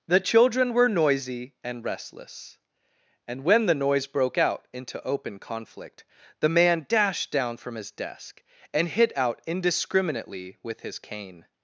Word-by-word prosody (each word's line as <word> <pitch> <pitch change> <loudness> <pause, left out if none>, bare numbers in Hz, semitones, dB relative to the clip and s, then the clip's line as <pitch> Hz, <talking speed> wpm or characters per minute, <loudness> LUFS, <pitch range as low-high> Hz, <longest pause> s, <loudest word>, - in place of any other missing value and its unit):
The 180 +2 +6
children 240 +5 +4
were 245 +1 +5
noisy 135 - 0
and 120 -1 -7
restless, - - -9 0.7
and 125 +2 -8
when 215 +8 +5
the 170 -4 +4
noise 140 -1 +1
broke 130 -2 -1
out - - +1
into 125 0 -9
open 115 -7 -5
conflict, 115 +1 -11 0.4
the 155 - +3
man 170 -1 +4
dashed 210 -4 +2
down 125 -5 -1
from 120 0 -10
his 105 -3 -9
desk, - - -11 0.3
and 160 +3 +2
hit 230 +7 +2
out 125 -3 -1
indiscriminately 165 - -1
with 115 -1 -8
his - - -8
cane. 95 -5 -12
140 Hz, 150 wpm, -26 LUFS, 120-180 Hz, 0.7 s, The